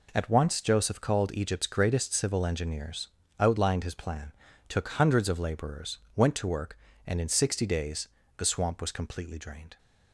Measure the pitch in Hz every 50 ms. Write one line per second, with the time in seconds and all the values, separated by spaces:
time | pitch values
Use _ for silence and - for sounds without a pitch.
0 | _ - - 107 - - 110 123 151 175 - - - - 110 107 - - 104 -
1 | - - 107 101 101 98 104 101 101 - 95 87 - - - - 98 110 123 127
2 | - - - - - 101 101 92 90 87 85 82 87 82 78 73 73 80 85 -
3 | - - _ _ _ _ _ - 104 113 113 104 98 95 92 90 87 87 - -
4 | - 87 80 76 73 73 - _ - - - _ _ _ - 98 - - - -
5 | 147 160 131 120 104 98 87 82 85 82 80 - 80 76 73 71 - - - -
6 | - - - - 117 147 147 - - 92 85 76 76 - - - - - - -
7 | - - 90 87 82 80 - - 139 135 - - 117 98 90 80 73 73 76 -
8 | - - _ _ _ _ _ - 92 - - - 90 85 82 - 82 - - -
9 | 82 - - - 87 82 80 80 - 76 73 76 78 78 - _ _ _ _ _
10 | _ _